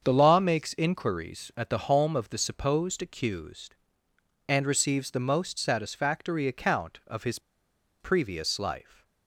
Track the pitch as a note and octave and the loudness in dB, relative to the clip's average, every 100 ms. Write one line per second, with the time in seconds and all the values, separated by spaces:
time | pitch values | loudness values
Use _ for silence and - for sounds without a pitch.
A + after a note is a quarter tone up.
0 | - C3 D3 F3 F#3 D#3+ - - E3 F#3 | 4 8 8 8 4 0 -2 -2 -2 0
1 | A#2+ F2 E2 - - - A#2 A2+ - C#3+ | -2 -2 -6 -12 -14 -8 -4 -4 2 4
2 | D3+ D3+ G#2+ C#3+ - - C#3+ D3+ F3+ - | 4 -2 -4 -4 -6 -2 0 0 -2 -6
3 | F3+ - A#2+ F2+ D#2 - - _ _ _ | -8 -4 -4 -4 -10 -16 -20 _ _ _
4 | _ _ _ _ - C#3 C#3 C#3 - C#3 | _ _ _ _ 0 0 2 0 2 0
5 | C3+ B2+ B2+ D3+ F#3 - - A#2 G2+ - | -2 -4 0 0 -2 -4 -2 -2 -4 -2
6 | C#3+ D#3+ - E3 C3+ - G3+ C3+ D#2+ - | -2 -2 -4 -2 -2 -2 0 0 -4 -14
7 | - A#2 A#2+ - _ _ _ _ _ _ | -10 -6 -4 -6 _ _ _ _ _ _
8 | - F#3 A2+ E2 D#2 - G2 C2 - - | -2 -2 0 -4 -4 -4 -4 -6 -12 -20
9 | _ _ | _ _